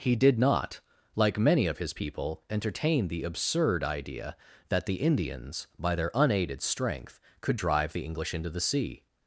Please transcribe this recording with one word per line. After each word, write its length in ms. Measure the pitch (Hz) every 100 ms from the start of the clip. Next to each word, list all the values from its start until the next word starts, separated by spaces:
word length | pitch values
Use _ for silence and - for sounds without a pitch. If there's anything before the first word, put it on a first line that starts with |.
He 140 | 127
did 240 | 120 135 117
not, 400 | 131 87 - - _ _ _
like 220 | - 107 101
many 300 | 120 165 90
of 100 | 78
his 160 | 80
people, 500 | - 76 - 71 80 _
entertain 600 | 107 107 - 156 156 92
the 160 | 82
absurd 580 | 87 82 - 170 147 87
idea 540 | 73 73 71 60 55 - - - _
that 160 | 90
the 160 | - 95
Indians, 680 | 156 127 71 67 64 - - -
by 160 | 85
their 160 | 85 82
unaided 460 | 120 143 101 85 67
strength, 580 | - - 127 69 58 - _ _
could 160 | - 120
drive 380 | 85 76 76
the 100 | 87
English 280 | 76 80 78
into 160 | 82 82
the 120 | 87
sea. 420 | - 143 87 58 _ _